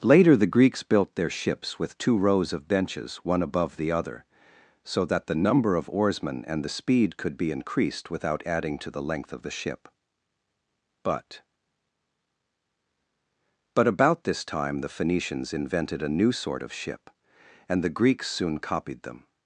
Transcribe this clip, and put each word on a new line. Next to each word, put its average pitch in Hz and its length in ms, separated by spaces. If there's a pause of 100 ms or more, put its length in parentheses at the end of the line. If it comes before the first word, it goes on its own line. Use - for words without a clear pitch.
Later 156 320
the 101 120
Greeks 123 340
built 101 320
their 82 160
ships - 480
with - 220
two 120 180
rows 95 360
of 73 140
benches, 90 500
one 90 260
above 82 340
the 80 140
other, 73 340 (580)
so - 220
that 85 220
the 82 80
number 104 400
of 80 140
oarsmen 85 580
and 76 180
the 73 40
speed 117 480
could 78 200
be 82 140
increased - 580
without 78 380
adding 80 320
to - 100
the 71 120
length 71 300
of 62 120
the - 80
ship. - 360 (1160)
But - 380 (2250)
But 117 120
about 143 360
this - 200
time 71 380
the 71 80
Phoenicians 80 640
invented 76 480
a 73 80
new 92 220
sort 71 320
of - 100
ship, - 380 (580)
and 90 140
the 90 60
Greeks 120 400
soon 82 280
copied 69 460
them. 60 220 (200)